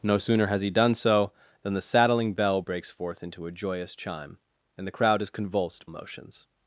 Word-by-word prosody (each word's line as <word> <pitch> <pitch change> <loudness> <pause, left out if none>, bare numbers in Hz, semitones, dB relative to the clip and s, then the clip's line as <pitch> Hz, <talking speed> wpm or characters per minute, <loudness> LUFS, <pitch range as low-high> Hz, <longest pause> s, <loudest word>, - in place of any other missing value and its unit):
No 105 -1 +3
sooner 110 +1 +2
has 100 0 -1
he 100 - -1
done 115 +4 +4
so 105 -3 +3 0.3
than 100 - -4
the 95 - -2
saddling 120 -2 +3
bell 95 -2 +1
breaks 90 -2 -7
forth 85 -1 -9
into 85 -1 -11
a 85 - -8
joyous 90 -1 -7
chime, - - -10 0.4
and 95 - -9
the - - -7
crowd 110 -3 +3
is 105 - -5
convulsed 100 -4 -5
emotions. - - -14
100 Hz, 200 wpm, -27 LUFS, 95-110 Hz, 0.4 s, done